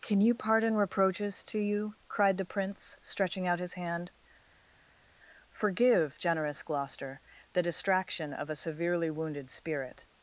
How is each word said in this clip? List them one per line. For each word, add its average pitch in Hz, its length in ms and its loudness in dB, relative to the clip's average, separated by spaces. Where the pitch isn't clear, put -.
"Can 202 180 2
you 226 140 6
pardon 220 420 2
reproaches 196 680 2
to - 160 -4
you?" 208 360 -2
cried 196 300 2
the 185 80 -2
prince, - 560 -4
stretching 185 440 -2
out 175 140 2
his 180 160 -6
hand. 175 360 -4
"Forgive, 196 680 2
generous 156 480 0
Gloucester, 139 560 -4
the 180 100 2
distraction 170 720 0
of 147 160 -6
a 151 60 -2
severely 165 560 0
wounded 151 380 -4
spirit!" 139 560 -6